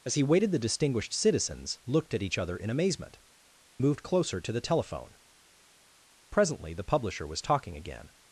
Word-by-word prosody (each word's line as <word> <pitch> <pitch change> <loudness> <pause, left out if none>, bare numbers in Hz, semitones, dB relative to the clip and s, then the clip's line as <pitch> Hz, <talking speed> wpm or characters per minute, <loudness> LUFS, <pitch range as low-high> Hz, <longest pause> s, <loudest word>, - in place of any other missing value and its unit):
As 125 -3 -1
he 145 - +4
waited 180 +10 +5
the 160 - +2
distinguished 115 -1 0
citizens 220 0 +1
looked 155 -5 0
at 110 - -2
each 95 -4 -1
other 90 -1 -4
in 100 +5 -7
amazement. 165 +8 -1 0.6
Moved 140 +2 +1
closer 180 -3 +1
to 110 - -5
the 120 - -2
telephone. 165 +6 -2 1.1
Presently 150 - +1
the - - -9
publisher - - -1
was - - -5
talking - - 0
again. - - -14
140 Hz, 165 wpm, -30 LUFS, 110-165 Hz, 1.1 s, waited